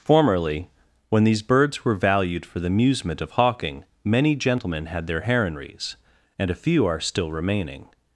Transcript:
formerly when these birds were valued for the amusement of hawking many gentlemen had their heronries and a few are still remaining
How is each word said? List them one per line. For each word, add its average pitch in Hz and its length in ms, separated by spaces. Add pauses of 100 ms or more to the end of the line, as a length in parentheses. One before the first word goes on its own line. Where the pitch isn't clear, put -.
formerly 90 680 (380)
when 110 160
these 110 180
birds 139 420
were 120 80
valued 95 500
for - 160
the 87 80
amusement 101 540
of 78 100
hawking 117 540 (180)
many 135 320
gentlemen 92 520
had 82 180
their 82 160
heronries 95 760 (440)
and 98 100
a 87 60
few 151 320
are 80 120
still 82 320
remaining 80 560 (280)